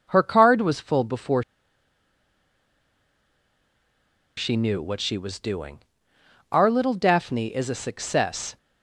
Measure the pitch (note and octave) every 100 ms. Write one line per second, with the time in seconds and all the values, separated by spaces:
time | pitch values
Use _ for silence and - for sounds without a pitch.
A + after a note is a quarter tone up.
0 | _ F#3+ - A3+ A3+ A#3+ F#3+ C#3+ - C#3+
1 | A2+ B2 - C3 A#2 _ _ _ _ _
2 | _ _ _ _ _ _ _ _ _ _
3 | _ _ _ _ _ _ _ _ _ _
4 | _ _ _ - - A2+ A2+ G2 D#2+ G2+
5 | - G#2 G2 F#2+ A2 F#2 D2 C#2+ _ _
6 | _ _ _ _ _ D#3 G#3 A#3+ C4 G3+
7 | G3 F3 - A#2+ A2+ C3 C3 B2 - -
8 | - D#3 G2 - - - _ _